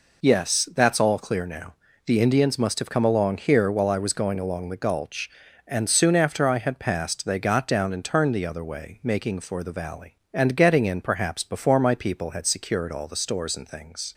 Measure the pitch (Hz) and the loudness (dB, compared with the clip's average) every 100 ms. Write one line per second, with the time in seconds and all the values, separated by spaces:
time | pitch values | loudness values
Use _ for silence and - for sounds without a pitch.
0 | _ _ 139 104 90 - - - 120 - | _ _ 4 4 2 -2 -2 2 2 4
1 | 107 104 - 98 90 80 - _ _ _ | 2 2 -2 -4 -4 -10 -14 _ _ _
2 | - 113 120 135 139 131 110 - - 123 | 0 2 4 4 2 0 -2 -2 -4 0
3 | 113 113 98 98 - 135 98 104 101 98 | 2 4 2 0 2 4 4 0 0 0
4 | 98 - 101 98 92 87 90 92 110 82 | -2 -2 -2 -2 -4 -4 -6 -4 -2 -2
5 | 73 - - - - - - 123 110 - | -4 -10 -12 -14 -20 -20 -8 -4 0 4
6 | 170 175 156 - 139 127 135 127 - 87 | 4 4 2 2 0 2 -2 -4 -2 -2
7 | 82 - - 95 101 117 - 113 95 92 | -4 -6 -4 -2 2 0 2 0 0 -4
8 | - 160 151 113 87 82 80 73 78 101 | -2 0 2 0 -2 -6 -8 -10 -12 -8
9 | 120 104 117 92 - 90 87 87 80 78 | -2 -2 -2 -6 -6 -8 -6 -6 -8 -10
10 | 78 _ _ - 131 127 170 156 104 90 | -16 _ _ 0 0 6 6 6 2 -2
11 | - 98 87 - - 92 - 135 127 120 | -2 -2 -2 -4 -8 -2 2 4 4 0
12 | 104 87 85 87 - - - 101 85 73 | -4 -4 -6 -4 -4 -4 -2 -4 -2 -8
13 | 76 - - 101 80 - - 80 78 - | -8 -8 -4 -4 -4 -8 -10 -16 -14 -14
14 | - | -12